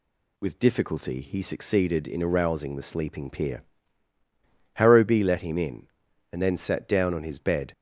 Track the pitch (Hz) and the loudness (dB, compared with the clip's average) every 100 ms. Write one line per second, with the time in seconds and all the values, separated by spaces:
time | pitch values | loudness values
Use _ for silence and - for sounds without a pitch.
0 | _ _ _ _ 98 - 123 110 90 78 | _ _ _ _ -6 2 2 2 -4 -4
1 | - 65 - 98 92 - - 104 90 82 | -6 -8 -6 -6 -6 -6 0 2 2 -2
2 | 73 82 85 87 85 80 71 69 - 82 | -4 -4 0 2 0 -2 -6 -6 -6 -4
3 | 78 - 69 - 73 60 - _ _ _ | -6 -6 -10 -6 -6 -6 -14 _ _ _
4 | _ _ _ _ _ _ _ - 113 117 | _ _ _ _ _ _ _ 2 8 8
5 | 107 113 95 87 87 82 78 57 - _ | 6 2 2 0 -2 -2 -2 -6 -18 _
6 | _ _ _ 87 92 90 - 95 - 98 | _ _ _ -2 0 0 -2 -4 0 0
7 | 90 85 78 71 - 78 69 - | 0 -2 -6 -6 -2 -2 -2 -12